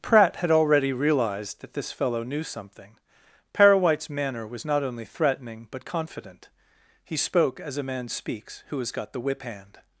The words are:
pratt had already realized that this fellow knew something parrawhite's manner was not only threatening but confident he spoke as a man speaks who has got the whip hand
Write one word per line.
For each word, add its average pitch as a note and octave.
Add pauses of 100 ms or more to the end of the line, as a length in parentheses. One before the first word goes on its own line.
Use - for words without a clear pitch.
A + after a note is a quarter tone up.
pratt G#3+
had E3
already D3
realized B2
that B2
this -
fellow A#2+
knew C#3+
something G#2 (580)
parrawhite's F#3+
manner C3+
was A2+
not D3
only A#2+
threatening A#2+
but -
confident A2 (540)
he D#3+
spoke D3
as D3+
a C#3+
man C3
speaks -
who C#3+
has A#2+
got G#2+
the C3
whip C3+
hand G2+ (220)